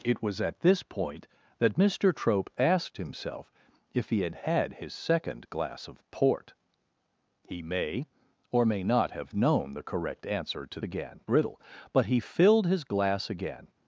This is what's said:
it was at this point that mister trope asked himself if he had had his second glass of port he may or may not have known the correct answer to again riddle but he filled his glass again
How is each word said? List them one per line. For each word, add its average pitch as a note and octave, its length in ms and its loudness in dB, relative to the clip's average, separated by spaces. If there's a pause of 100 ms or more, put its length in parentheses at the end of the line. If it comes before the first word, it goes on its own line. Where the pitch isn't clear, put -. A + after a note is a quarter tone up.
it A#2+ 200 0
was G#2 180 -2
at E2+ 200 -2
this F#3 200 4
point D#2 460 -6 (320)
that A2 180 2
mister G3 340 4
trope G2+ 460 0
asked F3 400 0
himself - 540 -8 (420)
if A#2+ 160 -2
he G#2+ 120 2
had E2+ 120 -2
had C#3+ 400 -2
his - 220 -12
second D#3+ 540 -2
glass D#2 380 -6
of C2+ 220 -18
port - 440 0 (920)
he F2+ 140 -8
may F2 440 -2 (460)
or A#2+ 140 4
may G#2 180 0
not G#2+ 280 2
have D2 240 -10
known G2+ 380 2
the D2 100 -8
correct E2 420 -4
answer D#2+ 400 -4
to - 180 -10
again E2 460 -8
riddle C3 320 0 (300)
but A#2+ 140 4
he A#2 160 2
filled G3+ 460 4
his F3 180 0
glass G2 440 0
again E2+ 380 -6 (200)